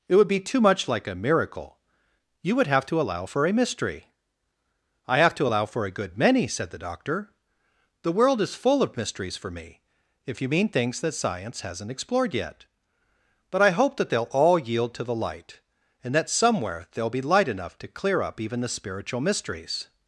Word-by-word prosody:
It 180 - +4
would 210 0 +8
be 195 0 +1
too 250 +7 0
much 195 -3 +5
like 120 -6 -2
a 105 - -5
miracle; 90 - -1 0.6
you 195 +8 0
would 270 -1 +4
have 135 -1 +2
to 165 - 0
allow 95 - -3
for 140 +8 0
a 180 - +2
mystery." 245 +1 -1 1.0
"I - - +3
have 165 +1 +7
to - - +1
allow 105 -2 +1
for 110 -1 -4
a 95 - -9
good 100 -2 -8
many," 250 - +5
said - - -5
the - - -14
doctor. - - -6 0.7
"The 170 - 0
world 245 +2 +4
is 180 - -3
full 260 0 +3
of - - -1
mysteries 100 -4 -5
for 95 - -10
me, 85 0 -15 0.4
if - - -8
you 130 - -1
mean 180 +9 +2
things 125 - -1
that 160 -3 -2
science 95 +5 -5
hasn't 100 +5 -9
explored 245 - -1
yet. - - -6 0.9
But 185 +2 +2
I 205 - +9
hope 265 +8 +2
that 200 - -1
they'll 115 0 0
all 165 +6 +6
yield 115 -4 -2
to 120 - -6
the 120 0 -3
light, 115 - -7 0.4
and 125 - -7
that 160 +1 +2
somewhere 155 - +1
there'll 115 +2 -3
be - - -3
light 190 +8 +4
enough 90 -5 -7
to - - -15
clear 195 -1 +1
up - - -6
even 120 +2 -4
the 125 - -3
spiritual 115 0 -6
mysteries." 205 +7 -3
135 Hz, 205 wpm, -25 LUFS, -, 1.0 s, I